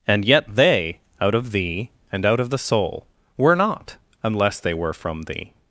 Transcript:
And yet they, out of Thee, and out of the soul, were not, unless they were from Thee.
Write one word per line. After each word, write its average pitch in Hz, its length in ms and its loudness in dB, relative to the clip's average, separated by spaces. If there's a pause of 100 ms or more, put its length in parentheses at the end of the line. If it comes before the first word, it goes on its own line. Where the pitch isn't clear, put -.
And 104 180 2
yet 117 300 2
they, 123 440 2 (200)
out 101 160 0
of 123 160 -4
Thee, 95 380 -4 (220)
and 98 140 -4
out 113 140 4
of 120 100 -4
the 135 80 -2
soul, - 500 -2 (300)
were 156 180 4
not, 196 420 -4 (260)
unless 104 360 0
they 85 140 -2
were 82 200 -2
from 80 300 -8
Thee. 78 300 -12 (160)